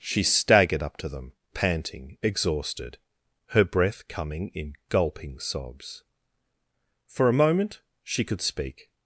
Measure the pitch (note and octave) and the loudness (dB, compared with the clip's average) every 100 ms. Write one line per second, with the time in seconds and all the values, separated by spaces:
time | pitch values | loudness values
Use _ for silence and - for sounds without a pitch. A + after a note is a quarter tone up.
0 | - G#2+ F#2+ - - G#2+ F2+ D2+ D2 - | -2 -2 0 0 6 6 6 0 -4 -6
1 | D#2 C#2 B1+ _ _ - F#2+ E2 - - | -10 -8 -12 _ _ -2 0 0 -4 -12
2 | C2 - A2 G2+ F2+ D2+ - - B1 - | -16 -4 -4 -2 -2 -2 -6 -10 -12 -14
3 | _ _ _ _ _ A2+ F#2+ F#2 F#2 - | _ _ _ _ _ 2 4 4 2 0
4 | - - D2+ D#2 G2+ F2+ D2 D2 _ G2 | -12 -8 -6 -6 -6 -6 -10 -12 _ 0
5 | E2 - D2 C2+ - D2+ B1+ B1+ - - | 0 -4 -14 -10 -8 -8 -10 -14 -18 -20
6 | _ _ _ _ _ _ _ _ _ _ | _ _ _ _ _ _ _ _ _ _
7 | _ - B2+ B2+ D3+ F3 G#3 - _ _ | _ 2 4 6 4 2 -2 -8 _ _
8 | - - A2+ G2 - - C2+ - - _ | -8 -4 -2 -4 -4 -6 -8 -10 -20 _